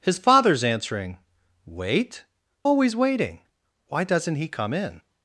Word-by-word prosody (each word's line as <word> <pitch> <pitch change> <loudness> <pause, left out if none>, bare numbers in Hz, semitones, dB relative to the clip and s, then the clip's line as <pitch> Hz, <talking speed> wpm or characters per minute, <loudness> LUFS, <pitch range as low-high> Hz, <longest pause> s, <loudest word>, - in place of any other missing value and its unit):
His 185 -2 0
father's 215 - +6
answering 105 -6 -3 0.4
"Wait? 95 - -4 0.4
Always 275 -5 +3
waiting. 260 +1 -1 0.5
Why - - -2
doesn't 170 -3 -1
he 155 +2 -5
come 110 -8 -5
in?" - - -6
170 Hz, 125 wpm, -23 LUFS, -, 0.5 s, father's